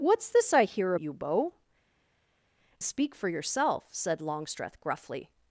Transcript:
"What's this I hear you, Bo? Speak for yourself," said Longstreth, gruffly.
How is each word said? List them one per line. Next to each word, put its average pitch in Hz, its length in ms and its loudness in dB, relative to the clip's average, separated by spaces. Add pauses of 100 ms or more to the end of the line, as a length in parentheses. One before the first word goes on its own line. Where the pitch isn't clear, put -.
"What's 381 300 2
this 480 200 4
I 269 120 8
hear 185 340 0
you, 151 140 -4
Bo? 175 420 0 (1300)
Speak 285 300 -2
for 190 160 -4
yourself," 180 640 -2
said - 280 -4
Longstreth, 151 600 -6
gruffly. - 500 -6 (200)